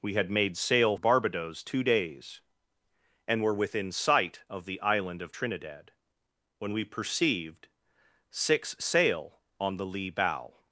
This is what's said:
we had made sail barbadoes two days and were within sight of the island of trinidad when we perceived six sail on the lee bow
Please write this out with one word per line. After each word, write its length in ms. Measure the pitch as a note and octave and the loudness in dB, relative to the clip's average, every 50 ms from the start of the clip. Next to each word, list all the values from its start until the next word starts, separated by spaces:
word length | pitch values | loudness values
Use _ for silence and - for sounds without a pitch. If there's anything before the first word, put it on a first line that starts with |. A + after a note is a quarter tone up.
we 140 | - G#2 F#2+ | -4 0 0
had 160 | G#2 F#2+ F2 | 0 0 2
made 260 | G#2 G#2+ G#2 G2 F2 | 2 2 2 2 0
sail 400 | - - - B2+ B2 A#2 A2 G#2 | -4 0 2 4 6 6 4 4
barbadoes 680 | F#2 - A2+ B2 C3 G#2+ G2+ F2+ F2 E2 E2 E2 - - | 2 4 4 4 6 4 0 -2 -2 -6 -6 -8 -12 -10
two 180 | - - C3 | -4 -2 0
days 580 | B2+ B2+ A#2 G#2+ F2+ D#2+ C#2+ C2 - - - - _ _ _ _ _ _ _ _ _ _ _ _ _ _ _ _ _ | 4 4 4 4 2 -2 -8 -14 -16 -18 -18 -18 _ _ _ _ _ _ _ _ _ _ _ _ _ _ _ _ _
and 160 | - A2+ A2+ | -2 0 2
were 120 | G#2+ G#2+ G#2 | 2 2 2
within 380 | G2+ G#2 F#2+ - A2 G2 F#2+ | 2 0 0 0 -2 -2 -2
sight 500 | F2+ - - - D3 C3 G2 E2+ - - - _ | -4 -2 2 2 4 4 2 0 -8 -16 -14 _
of 160 | G2+ F#2+ E2+ | -10 -8 -6
the 140 | F#2+ F#2+ - | -8 -8 -2
island 420 | G2+ G#2 G#2+ G#2 F#2+ F2+ F2 F2 | 0 2 2 2 0 -4 -6 -8
of 100 | F2 E2 | -10 -12
trinidad 600 | - - C3 A#2+ G2+ E2 D#2 D#2 D2 D2 D2+ - _ _ _ _ _ _ _ _ _ _ _ _ _ _ | -8 -6 -4 -4 -4 -6 -8 -12 -14 -16 -20 -20 _ _ _ _ _ _ _ _ _ _ _ _ _ _
when 140 | G#2+ G#2 | -6 -4
we 120 | G#2 A2 G#2+ | -4 -4 -4
perceived 840 | G#2 - - G#2 - - - E3+ D#3+ A#2+ F2 D#2+ D#2+ D#2+ _ - _ _ _ _ _ _ _ _ _ _ _ _ _ | -6 -6 -8 -6 -6 -2 0 2 2 0 -2 -4 -10 -14 _ -20 _ _ _ _ _ _ _ _ _ _ _ _ _
six 440 | - - - - D#3 - - - - - | -8 -6 2 2 2 2 2 -8 -10 -8
sail 600 | - - - E3+ F3 C3 F2 D#2+ C#2+ - _ _ _ _ _ _ | -6 2 2 4 4 4 2 0 -6 -14 _ _ _ _ _ _
on 160 | G2+ G2 F#2+ | -4 -2 -2
the 100 | F#2 G2 | -2 -6
lee 240 | F#2+ F#2 G2+ F#2+ F#2 | -6 -4 -6 -6 -6
bow 440 | E2 - F#2+ F2 D#2 C2 A#1+ - _ _ _ _ | -2 0 0 0 0 -4 -10 -14 _ _ _ _